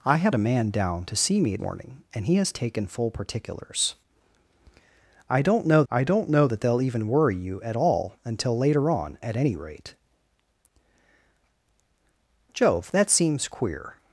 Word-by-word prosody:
I 140 +3 +4
have 215 +6 +2
a - - +2
man 115 0 +1
down 90 -4 -3
to 105 - -9
see 195 - +3
me 100 - 0
morning, 130 +8 -10
and 110 - -6
he 175 +4 +3
has 195 -2 +2
taken 110 -4 -5
full 115 +2 -4
particulars. 100 -3 -4 1.3
I 130 +2 +2
don't 205 0 +2
know 155 -1 +7
I 120 +2 +1
don't 200 0 +1
know 145 -1 +5
that 110 -6 -3
they'll 120 0 +1
even 120 -4 -2
worry 140 -4 +3
you 95 +2 -9
at 115 0 -6
all - - 0
until 115 +1 -2
later 145 +3 +2
on, 165 - -3
at 115 -1 -6
any 135 -1 +1
rate." 75 - -14 2.6
"Jove, 85 +2 +1
that 200 +2 +3
seems 155 -6 +4
queer!" - - -7
125 Hz, 160 wpm, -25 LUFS, 110-155 Hz, 2.6 s, know